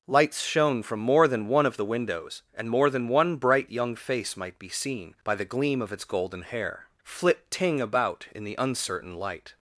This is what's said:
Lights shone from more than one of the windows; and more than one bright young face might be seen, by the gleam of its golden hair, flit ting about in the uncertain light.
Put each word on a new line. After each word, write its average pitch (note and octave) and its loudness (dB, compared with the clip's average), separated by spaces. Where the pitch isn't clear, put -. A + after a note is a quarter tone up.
Lights D3 4
shone C#3+ 2
from A2 -4
more C#3 6
than A2+ 0
one C#3+ 4
of B2 0
the G#2 0
windows; G#2 -4
and A2+ -8
more C3+ 4
than B2+ -2
one D#3 2
bright B2+ 4
young A#2+ -2
face A#2+ -4
might F2+ -10
be F#2+ -16
seen, G#2 -8
by G#2 0
the G2 -4
gleam C3 -2
of G#2 -6
its - -10
golden F#2 -4
hair, G#2+ -8
flit - 0
ting E3+ 0
about A2+ 0
in G#2+ -10
the G#2 -8
uncertain G2 -4
light. F#2 -8